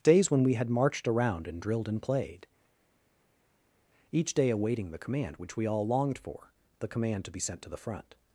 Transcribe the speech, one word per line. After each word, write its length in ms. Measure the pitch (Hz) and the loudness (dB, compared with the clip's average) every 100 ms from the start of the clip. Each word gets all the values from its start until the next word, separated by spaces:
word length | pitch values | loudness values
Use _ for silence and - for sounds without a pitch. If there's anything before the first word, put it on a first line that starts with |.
Days 280 | - 175 190 | 8 8 6
when 100 | 139 | 4
we 140 | 131 | 4
had 120 | 120 117 | 2 0
marched 400 | 120 139 - 123 | 2 2 2 0
around 400 | 113 120 87 82 | 2 0 -2 -6
and 140 | 85 | -8
drilled 260 | 101 113 110 | -4 -2 -2
and 140 | 107 | -4
played; 460 | - 135 73 85 - _ _ _ _ _ _ _ _ _ _ _ _ _ _ _ _ | -2 -2 -2 -12 -20 _ _ _ _ _ _ _ _ _ _ _ _ _ _ _ _
each 240 | 156 165 - | -2 0 2
day 140 | 131 | 2
awaiting 420 | 107 107 117 90 | 2 0 -2 -4
the 80 | 80 | -8
command 380 | - 135 95 - | -6 -4 -4 -8
which 200 | 87 - | -8 -4
we 80 | 110 | -2
all 200 | 107 107 | 0 0
longed 340 | 123 139 127 | 0 0 -4
for, 320 | - - - _ _ _ | -10 -14 -18 _ _ _
the 100 | - | -6
command 380 | 113 113 104 92 | -2 -2 -2 -6
to 60 | |
be 80 | 92 | -8
sent 240 | - 90 | -8 -10
to 60 | - | -12
the 120 | 76 | -12
front 320 | - 101 - - _ | -10 -10 -14 -20 _